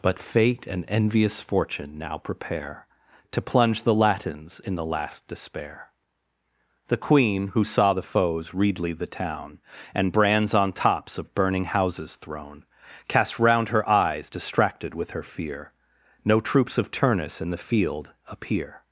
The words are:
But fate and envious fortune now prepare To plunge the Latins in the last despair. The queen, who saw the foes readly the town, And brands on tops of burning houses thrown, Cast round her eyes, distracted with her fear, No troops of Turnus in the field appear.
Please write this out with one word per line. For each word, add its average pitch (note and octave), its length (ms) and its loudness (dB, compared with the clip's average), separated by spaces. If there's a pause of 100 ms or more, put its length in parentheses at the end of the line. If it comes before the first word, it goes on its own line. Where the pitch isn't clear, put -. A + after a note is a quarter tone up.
But F#2 160 2
fate A#2+ 480 2
and F2+ 220 -6
envious G#2+ 540 2
fortune D2+ 560 -2
now D#2 200 -6
prepare - 720 -8 (440)
To - 100 -2
plunge A#2 420 2
the A2+ 100 4
Latins F2+ 720 0
in G2 100 -4
the E2 120 -4
last D#2 420 -8
despair. - 640 -12 (960)
The A#2 100 0
queen, G#2 500 2
who G#2+ 160 0
saw G2+ 300 2
the F#2 80 -2
foes E2 500 -2
readly F2 460 -2
the F2 80 -4
town, D#2 540 -8 (340)
And G2 180 0
brands G#2+ 420 2
on G2 180 2
tops - 460 -2
of E2+ 160 -10
burning F#2+ 320 0
houses F2 500 -2
thrown, D2 480 -14 (440)
Cast - 300 0
round A#2 300 4
her G#2+ 200 0
eyes, E2+ 420 2
distracted - 680 -2
with E2 160 -4
her D#2+ 140 -8
fear, D2 480 -8 (520)
No G#2+ 160 4
troops - 380 2
of A2 140 -2
Turnus F#2+ 500 0
in E2+ 80 -4
the F2 80 -4
field D2+ 540 -2 (160)
appear. - 540 -6 (100)